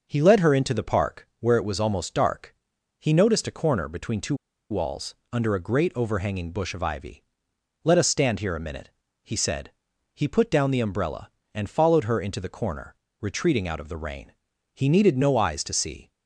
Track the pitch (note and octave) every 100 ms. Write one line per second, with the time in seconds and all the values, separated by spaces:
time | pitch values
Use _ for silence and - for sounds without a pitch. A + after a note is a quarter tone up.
0 | _ C#3+ E3 A3 E3 C3+ C3+ B2 - G#2
1 | D2+ - _ _ A#2 A#2 G2+ F#2+ G#2+ G2
2 | - - A2 - - _ _ _ _ _
3 | D3+ D#3 A3 A3 - - D#3+ A2+ C#2 E2+
4 | - G#2+ - C#3+ _ _ _ G2+ D2 C#2+
5 | - _ _ B2 A2+ G2+ F2+ B2+ F3+ B2
6 | A2+ G#2 G2+ F#2+ E2+ F#2+ F2+ F2+ E2+ D2
7 | C#2 - _ _ _ _ _ _ D3+ F3
8 | - - C3+ G2+ G2+ D#2+ D#2+ C#2 - _
9 | _ _ - G#2+ - D2 C#2+ _ _ _
10 | _ _ D3 - A#3 D#3 C#3 C3 G#2+ F#2
11 | E2+ B1+ - _ _ G#2+ G#2 - D#3+ E3
12 | A2 A2+ G2 F#2+ F2+ - A2 C#2+ A#1 _
13 | _ _ G#2 - F3+ B2 F2 D#2 D2+ E2
14 | D2+ C#2 A1 _ _ _ _ - C3+ F3
15 | G#3+ B2+ C#3+ B2+ F#2 D2+ - - D#2+ C2+
16 | - _